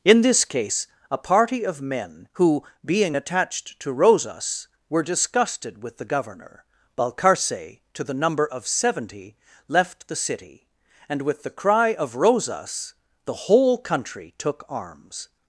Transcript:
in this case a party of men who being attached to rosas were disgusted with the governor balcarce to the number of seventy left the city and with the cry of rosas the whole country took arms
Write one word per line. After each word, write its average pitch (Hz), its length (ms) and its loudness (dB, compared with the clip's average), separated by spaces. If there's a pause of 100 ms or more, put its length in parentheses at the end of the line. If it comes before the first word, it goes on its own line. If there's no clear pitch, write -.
in 226 180 8
this 240 240 4
case 107 420 -4 (240)
a 135 60 -2
party 226 460 2
of 170 180 -6
men 104 520 -8
who 165 300 2 (220)
being 170 320 0
attached - 640 -4
to 143 120 -6
rosas 131 760 2 (220)
were 160 140 0
disgusted 165 760 -4
with 117 160 -12
the 120 80 -10
governor 110 600 -8 (320)
balcarce 120 840 0 (140)
to 147 100 -8
the 131 100 -6
number 151 340 0
of 127 200 -10
seventy 110 680 -4 (320)
left 175 400 0
the 160 80 -8
city 90 520 -8 (400)
and 143 140 -4
with 147 220 -2
the 147 60 -6
cry 220 440 2
of 139 220 -6
rosas 147 760 0 (320)
the - 80 -6
whole 254 440 4
country 117 600 -8
took - 320 -6
arms 87 600 -12 (200)